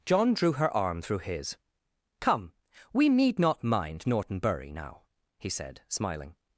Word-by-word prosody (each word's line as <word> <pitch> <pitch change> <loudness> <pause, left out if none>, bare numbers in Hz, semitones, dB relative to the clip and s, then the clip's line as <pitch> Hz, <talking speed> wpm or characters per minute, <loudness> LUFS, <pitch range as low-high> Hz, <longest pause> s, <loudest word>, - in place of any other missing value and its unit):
John 215 +6 +5
drew 170 -6 +3
her 155 +3 +1
arm 90 -3 0
through 85 - -3
his. - - -6 0.6
"Come, 85 - +1 0.4
we 290 +5 +6
need 260 -5 +4
not 160 -6 +3
mind 95 -8 -2
Norton 105 -5 -1
Bury 75 -10 -2
now," 75 -2 -12 0.3
he - - -8
said, 65 -1 -6
smiling. 75 -3 -5
110 Hz, 155 wpm, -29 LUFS, -, 0.6 s, we